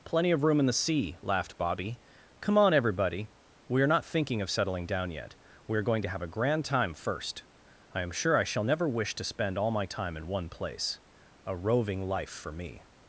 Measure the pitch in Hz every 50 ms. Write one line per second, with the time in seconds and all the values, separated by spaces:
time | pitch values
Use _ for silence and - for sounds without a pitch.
0 | _ - - 160 175 180 170 143 143 156 151 151 139 127 117 - - - 160 147
1 | 104 78 - - - 95 98 92 87 - - - 85 85 87 85 90 107 120 -
2 | - - - - - - - - - 208 208 208 208 190 165 143 117 117 95 95
3 | 98 90 87 92 110 - - - - - - - - - 123 131 139 143 160 156
4 | - - - 165 147 - 127 107 98 - - - 101 95 92 90 87 82 101 92
5 | 92 90 82 71 57 - - - - - - - - - 110 107 101 120 113 110
6 | 98 92 92 85 87 85 87 107 117 139 156 156 143 - 143 127 113 90 78 -
7 | - 117 92 - - - - - - - - - - - - - - - - 95
8 | 90 87 87 - - 165 156 120 101 - - 107 104 117 147 160 175 151 113 117
9 | 107 - - - 98 - - - 110 98 92 95 101 113 113 107 98 92 - -
10 | 98 87 82 78 80 85 98 95 87 80 - - 95 78 60 - - - - -
11 | - - - - - - - - - - 95 87 90 104 120 123 113 101 95 95
12 | 95 92 95 92 76 - - - - 80 78 82 87 78 55 - - - - -
13 | -